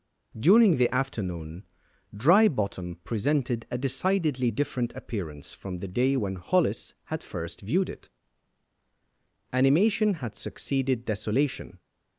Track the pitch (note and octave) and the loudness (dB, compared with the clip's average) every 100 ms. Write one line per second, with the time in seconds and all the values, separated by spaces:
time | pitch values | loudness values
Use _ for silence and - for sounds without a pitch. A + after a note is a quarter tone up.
0 | _ _ _ A2 B2+ A3+ A3 C3+ B2 B2+ | _ _ _ -2 4 6 6 4 2 2
1 | C3+ - F#2 E2+ D#2 E2+ - _ _ _ | -2 -2 -4 -4 -6 -10 -14 _ _ _
2 | _ G2+ B2+ G3+ A3 A#2+ G2+ - F2+ F2 | _ 0 4 6 6 2 -2 -2 -6 -8
3 | - A2 A#2 D3+ B2+ A#2+ - B2+ C3 - | -4 -2 2 0 0 -4 -2 -4 -4 -2
4 | F#3 G3 D#3+ B2+ B2 G#2+ C#3+ - A#2+ - | 0 2 0 0 -2 0 -2 -2 -4 -4
5 | - A2 E2 D2 - - G2 F2+ F#2+ G#2+ | -6 -4 -4 -6 -10 -8 -6 -4 -4 0
6 | C3+ C3+ G2+ F#2 - F#3 A#2 A2 - - | 0 2 -2 -4 0 2 2 -2 -8 -14
7 | _ D#3 - F2+ E2 - G2+ F3 B2 - | _ -8 -6 -6 -4 -6 -2 -2 -2 -6
8 | - _ _ _ _ _ _ _ _ _ | -14 _ _ _ _ _ _ _ _ _
9 | _ _ _ _ _ B2+ C3+ D3+ G#3+ - | _ _ _ _ _ 2 4 4 2 2
10 | G#3+ F3 A#2 - G#2 - - C3+ C3+ A#2+ | 0 0 -4 -6 -8 -6 -2 0 0 -2
11 | - G2+ - A2+ D3 - C#2+ - _ _ | -2 -4 0 0 0 -4 -12 -14 _ _
12 | _ | _